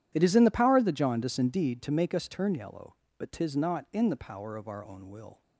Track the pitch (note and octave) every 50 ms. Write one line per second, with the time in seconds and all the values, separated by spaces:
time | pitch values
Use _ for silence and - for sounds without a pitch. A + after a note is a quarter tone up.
0 | _ _ _ D#3 E3+ F#3 F3 A#3 A#3+ A3 - - A#3+ B3+ C4+ C4 A#3 G3 D3+ C#3
1 | D3+ C3 A#2+ A2+ A#2 B2+ - - B2+ B2+ B2+ F#3+ E3+ C3 A#2+ A#2+ - - D3 D#3+
2 | F3 E3 - E3+ - - - - F#3+ G#3 F#3 B2 G#2 G2 - - - - _ _
3 | _ _ _ _ - - - - E3 D#3 C3+ C#3+ D3+ F3 F3 D3+ C3 _ - G#3
4 | A#3+ G#3+ D3+ - - - A2 G2 G2+ A2 G#2+ A2 G2+ A2 G#2 G#2 G#2 G#2+ F#2+ F#2+
5 | F#2+ F#2+ G2+ G#2+ A2 G2+ - _ _ _ _